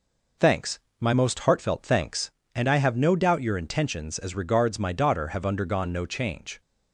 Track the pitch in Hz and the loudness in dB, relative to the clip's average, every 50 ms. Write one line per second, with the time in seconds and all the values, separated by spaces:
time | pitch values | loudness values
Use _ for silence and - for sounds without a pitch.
0 | _ _ _ _ _ _ _ _ - 156 107 80 - - - - _ _ _ _ | _ _ _ _ _ _ _ _ 4 4 4 4 -2 -10 -10 -12 _ _ _ _
1 | 117 117 120 127 127 120 - - - - - - - 107 87 - - - 131 117 | 0 2 4 4 2 2 0 0 2 2 2 2 2 -2 -2 -2 0 0 0 0
2 | - - - - - - _ _ _ _ _ 123 120 131 143 147 135 135 117 120 | 0 -2 -6 -8 -8 -8 _ _ _ _ _ -2 0 2 2 4 2 2 2 2
3 | 139 165 190 170 180 180 202 202 131 113 104 90 82 - - 156 156 - - 85 | 2 2 2 4 2 2 2 2 0 -2 -2 -2 -4 -4 -2 -2 -2 -2 -4 -6
4 | 76 78 - - - 90 85 98 90 82 113 113 120 117 98 107 101 90 90 87 | -8 -8 -8 -8 -8 -6 -4 -4 -2 2 4 4 4 2 0 -2 -2 -2 0 0
5 | 143 151 113 82 76 76 - 98 87 98 101 98 101 85 104 95 92 90 87 87 | 0 0 0 0 -2 -4 -4 -2 -2 -2 -2 -2 -2 -2 -2 -2 -2 -2 -2 -4
6 | 90 - - - 131 104 76 - - - - - _ _ _ _ _ _ | -4 -6 -6 -6 -6 -6 -6 -8 -14 -16 -18 -18 _ _ _ _ _ _